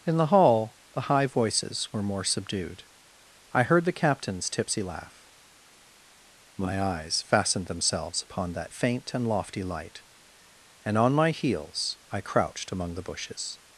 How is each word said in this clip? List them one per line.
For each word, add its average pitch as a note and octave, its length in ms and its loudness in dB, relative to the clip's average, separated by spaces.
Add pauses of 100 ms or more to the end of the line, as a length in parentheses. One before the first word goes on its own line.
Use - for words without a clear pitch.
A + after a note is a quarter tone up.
In E3 140 2
the D#3+ 100 4
hall C3 500 6 (160)
the - 140 -4
high C#3 200 4
voices - 640 0
were G#2+ 120 -2
more G2 200 -2
subdued. F2+ 640 -4 (680)
I B2+ 80 6
heard E3 240 4
the F3 160 -2
captain's A#2 480 0
tipsy - 320 -2
laugh. - 500 -10 (1200)
My F#2+ 260 -2
eyes E2 400 -2
fastened G2+ 440 0
themselves E2+ 560 -4
upon F2 320 -6
that E2 200 -8
faint B2 420 -4
and B2 140 -2
lofty G#2 360 -2
light, F2 400 -10 (840)
and G#2+ 120 0
on B2 160 6
my D#3 180 4
heels F2+ 680 -4 (140)
I G2+ 100 -4
crouched - 500 -2
among F2 220 -4
the F2+ 80 -8
bushes. - 560 -10 (200)